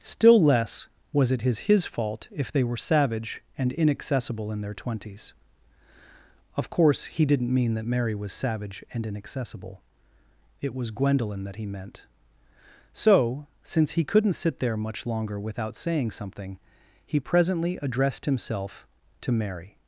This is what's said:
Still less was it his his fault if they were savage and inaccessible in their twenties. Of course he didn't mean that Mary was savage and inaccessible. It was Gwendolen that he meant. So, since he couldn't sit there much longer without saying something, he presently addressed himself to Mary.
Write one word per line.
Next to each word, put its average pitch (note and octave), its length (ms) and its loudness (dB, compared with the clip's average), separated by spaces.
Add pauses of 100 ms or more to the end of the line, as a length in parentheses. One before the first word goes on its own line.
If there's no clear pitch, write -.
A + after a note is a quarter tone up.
Still A3+ 420 6
less B2 440 2 (260)
was C3 180 4
it B2 100 0
his A#2 180 2
his G#3 260 4
fault A2 460 -6
if D#3 200 -6
they C3+ 120 2
were A#2+ 140 -2
savage A#2 680 0 (120)
and B2+ 160 0
inaccessible B2+ 800 0
in G#2 100 -4
their G#2 120 -6
twenties. G#2 600 -8 (1200)
Of D3 140 -4
course D#3 340 4
he - 200 0
didn't B2+ 280 0
mean A#2+ 220 2
that A2 100 -4
Mary A#2 300 0
was G2+ 180 -6
savage G#2 580 -4
and A#2 140 -4
inaccessible. G2+ 760 -8 (760)
It C3 140 -4
was B2 160 -4
Gwendolen A2 540 0
that G2 140 -8
he A2 80 -6
meant. G2 400 -10 (840)
So, C#3+ 540 4 (160)
since - 300 2
he E3+ 120 0
couldn't G#3 300 4
sit - 260 -2
there A2+ 180 -2
much G#2+ 280 -6
longer A2 340 -2
without A2 360 -6
saying D3 360 -2
something, G2 460 -8 (480)
he D3+ 140 0
presently F3 640 2
addressed C3+ 420 -2
himself A2 640 -2 (360)
to B2 100 0
Mary. G2+ 420 -2 (120)